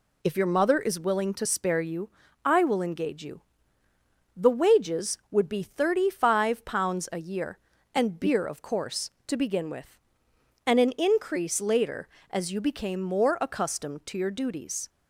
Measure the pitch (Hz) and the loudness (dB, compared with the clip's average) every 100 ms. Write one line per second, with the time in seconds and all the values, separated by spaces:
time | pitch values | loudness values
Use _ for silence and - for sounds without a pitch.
0 | _ _ 180 185 185 180 208 302 226 170 | _ _ -4 0 0 4 4 4 0 -2
1 | 170 190 196 190 214 - 185 165 165 165 | -2 -2 -2 -2 -4 -2 0 0 -2 -6
2 | 202 _ _ _ 277 330 330 196 175 165 | -8 _ _ _ 2 4 4 0 -2 -4
3 | 160 156 151 - _ _ _ _ _ _ | -6 -8 -14 -14 _ _ _ _ _ _
4 | _ _ _ - 220 240 359 440 175 160 | _ _ _ 4 4 6 6 6 4 -4
5 | 208 - _ 208 175 208 185 - 311 359 | -4 -8 _ 0 2 -4 -6 -2 0 2
6 | 381 - 240 214 220 233 - 208 185 185 | 0 2 2 4 2 -2 -4 -2 0 -2
7 | 170 175 165 196 165 - _ _ _ 277 | -6 -10 -8 -6 -6 -10 _ _ _ 0
8 | 233 165 294 233 156 151 - 208 - - | 0 0 0 2 0 -8 -4 -4 -4 -8
9 | - _ - 262 254 185 160 139 - _ | -10 _ -8 -4 -2 -2 -4 -10 -14 _
10 | _ _ _ _ _ _ - 240 247 254 | _ _ _ _ _ _ 2 4 4 2
11 | 349 427 - 196 170 - 202 226 214 - | 2 2 2 -4 -4 -4 0 0 0 -4
12 | - - _ 190 175 196 277 - 202 185 | -12 -20 _ -4 -2 -2 -4 -2 -4 -4
13 | 185 185 240 339 - - 175 - 147 143 | -2 2 2 2 -4 -2 -2 -2 -6 -8
14 | - 196 185 196 262 160 - - - _ | -8 -4 -2 -2 -4 -4 -8 -8 -8 _